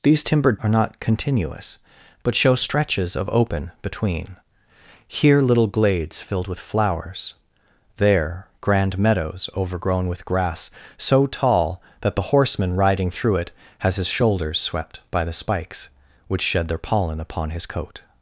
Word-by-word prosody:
These 150 +1 +6
timbered 140 -9 +3
are 110 - 0
not 110 0 +1
continuous, 115 - -1 0.4
but 120 -2 -1
show 130 +1 +6
stretches 125 -8 +3
of 95 - -3
open 110 -11 0
between, 95 -2 -5 0.7
here 145 -1 +5
little 120 -4 +4
glades 100 -6 +1
filled 95 -1 -5
with 90 - -7
flowers, 95 -4 -3 0.6
there 95 -3 +1
grand 95 -2 +1
meadows 95 -4 0
overgrown 90 -1 -2
with 90 +2 -7
grass 90 -3 -1 0.3
so 135 +1 +5
tall 125 -9 +1 0.2
that - - -1
the 100 -2 -3
horseman 110 -10 +3
riding 95 -1 +2
through 105 +1 0
it 85 - -6 0.3
has 95 -1 +1
his 95 -2 +2
shoulders 95 -10 +1
swept - - -2
by 85 - -1
the 85 - -5
spikes, 80 - -1 0.4
which - - -2
shed 85 - +1
their 80 -1 -3
pollen 85 -4 -2
upon 80 -1 -6
his 85 0 -1
coat. - - -9
95 Hz, 150 wpm, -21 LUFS, 90-115 Hz, 0.7 s, These